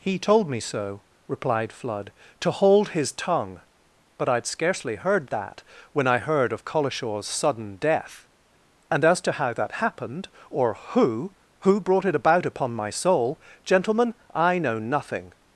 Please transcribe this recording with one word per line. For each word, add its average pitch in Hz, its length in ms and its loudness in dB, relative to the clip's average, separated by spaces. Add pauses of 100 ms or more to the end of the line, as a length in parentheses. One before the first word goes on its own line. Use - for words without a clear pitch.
"He 190 140 -2
told 208 320 4
me 123 100 -4
so," 101 440 -6 (240)
replied 113 440 -2
Flood. 104 400 -8 (280)
"To - 100 0
hold 202 400 4
his 151 240 -2
tongue. 104 480 -4 (560)
But 147 100 -2
I'd 120 200 0
scarcely 160 480 -4
heard 160 320 -2
that 104 340 -8 (320)
when 139 140 0
I 123 100 4
heard 127 340 0
of 110 140 -8
Collishaw's 123 600 -4
sudden 113 480 -4
death. 147 500 -2 (640)
And 160 160 2
as 175 160 4
to 165 120 -2
how 127 200 -2
that 107 200 -4
happened, 170 540 -6 (220)
or 123 240 0 (200)
who 151 400 2 (260)
who 196 200 4
brought 185 260 0
it 185 100 0
about 160 320 4
upon 123 260 -2
my 104 160 -4
soul, 147 500 0 (240)
gentlemen, 214 520 2 (180)
I 175 240 2
know 120 220 0
nothing! 110 540 -4 (220)